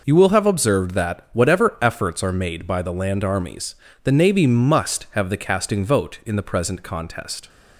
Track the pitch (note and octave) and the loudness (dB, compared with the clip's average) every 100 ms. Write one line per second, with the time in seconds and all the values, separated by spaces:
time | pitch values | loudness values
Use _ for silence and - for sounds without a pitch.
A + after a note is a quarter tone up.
0 | - D#3+ F#3+ G#3+ G#3 F3 A2+ G2 F#2 F#2 | 4 4 6 6 2 2 2 2 0 -2
1 | F2 F2 _ A2 C3+ F3+ A3+ - A#2+ - | -4 -6 _ 0 2 4 2 2 -2 0
2 | F#2+ D#2+ F#2+ F#2 F2+ E2 F2 F#2 F2+ F2 | -4 -2 -4 -2 -4 -6 -4 -4 -4 -4
3 | F#2+ G2 G2 G2 F2 G1+ - - - _ | -2 -2 -2 -2 -4 -10 -14 -14 -20 _
4 | - C#3 F#3 G3 C#3 A#2+ B2+ D3+ F2 - | 0 4 4 4 4 4 4 2 0 -8
5 | - A2 F#2 G#2 - F#2+ - G2+ G2 C3+ | -6 -6 -4 -6 -4 -4 -2 -4 0 0
6 | D#2+ - - G#2 - F#2+ E2+ F2+ - E2+ | -2 -12 -6 -6 -4 -4 -4 -8 -8 -10
7 | E2 - - - - _ _ | -10 -14 -12 -14 -16 _ _